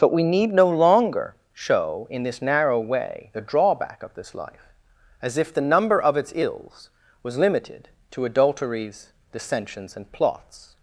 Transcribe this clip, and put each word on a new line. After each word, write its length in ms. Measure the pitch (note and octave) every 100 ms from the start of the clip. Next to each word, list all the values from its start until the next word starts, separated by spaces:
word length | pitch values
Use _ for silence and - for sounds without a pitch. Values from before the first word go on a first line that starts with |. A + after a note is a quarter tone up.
But 100 | D3
we 120 | E3
need 280 | E3 F#3 A3
no 160 | F#3+ F#3
longer 680 | E3 E3 G#3 A3+ G#2+ - _ _
show 540 | - - A2 D#2+ E2 A#2
in 140 | B2+
this 180 | B2 A#2
narrow 380 | C3+ D3 D3+ A#2+
way 500 | A2 B2+ G1+ G1+ -
the 60 | A2
drawback 640 | G#2+ D3 G3 D3 - -
of 140 | -
this 180 | - -
life, 400 | F2+ D2+ - _ _ _ _ _ _
as 160 | B2 C3
if 160 | D#3
the 60 | -
number 420 | C#3+ E3 G#3+ G#3
of 140 | D3+
its 160 | C#3+ -
ills 560 | E3 C#3 A1+ - - - _ _ _
was 160 | B2 B2
limited 520 | G3 D3+ - - - _ _
to 120 | -
adulteries, 840 | B2 A#2+ C#3 C#3 C3 A2+ G#2+ G2 - _ _
dissensions, 640 | - - B2 G2+ G#2 F#2+ -
and 120 | G2+
plots. 640 | - C#3+ - _ - - _